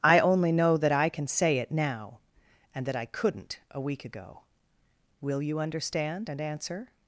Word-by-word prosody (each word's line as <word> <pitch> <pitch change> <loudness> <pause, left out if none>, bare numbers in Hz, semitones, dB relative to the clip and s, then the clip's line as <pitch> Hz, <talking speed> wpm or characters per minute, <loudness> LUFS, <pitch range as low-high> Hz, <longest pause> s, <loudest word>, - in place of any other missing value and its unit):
I 165 +3 +10
only 180 -2 +4
know 165 0 +5
that 150 -1 +3
I 145 +3 +4
can 150 -3 -6
say 150 0 +3
it 120 - -6
now, 120 -9 -3 0.5
and 130 - -6
that 135 0 -3
I 120 -2 -3
couldn't - - -3
a - - -9
week 140 0 -5
ago. - - -14 0.8
Will 140 0 -3
you 150 +1 -3
understand 160 +4 -3
and 145 - -7
answer?" 165 +9 -6
150 Hz, 180 wpm, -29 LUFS, 140-165 Hz, 0.8 s, I